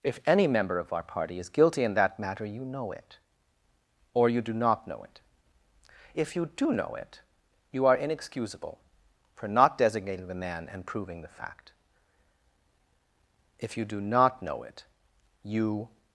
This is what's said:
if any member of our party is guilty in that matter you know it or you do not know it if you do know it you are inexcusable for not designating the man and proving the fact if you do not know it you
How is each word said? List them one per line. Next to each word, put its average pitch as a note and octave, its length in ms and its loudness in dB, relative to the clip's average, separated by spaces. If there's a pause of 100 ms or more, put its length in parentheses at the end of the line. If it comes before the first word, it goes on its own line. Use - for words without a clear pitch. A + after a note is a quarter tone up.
if C3+ 220 -2
any F#3 220 6
member G2 320 2
of E2+ 140 -6
our E2+ 100 -4
party E2+ 340 -6
is F2+ 120 -10
guilty D#3 340 4
in G#2+ 100 0
that G2 260 2
matter G2+ 260 -6
you G#2+ 200 -10
know C3 260 -8
it - 260 -16 (960)
or A#2+ 160 6
you A#2 120 2
do A2+ 120 -6
not A2+ 340 0
know A#1+ 160 -10
it - 160 -20 (960)
if D#3 200 -2
you E3+ 220 -2
do D4 160 2
know - 260 -2
it - 220 -16 (500)
you C3 140 0
are B2+ 100 8
inexcusable B2+ 840 -6 (560)
for - 120 -10
not B2 300 6
designating G2 500 0
the F2+ 140 -8
man E2+ 300 -6
and F#2 140 -12
proving F2+ 360 -8
the D2+ 140 -18
fact - 360 -14 (1900)
if - 180 -8
you A2 80 -4
do G#2 160 -6
not B2 400 4
know C#2 220 -6
it - 220 -20 (580)
you G#2+ 460 -2 (260)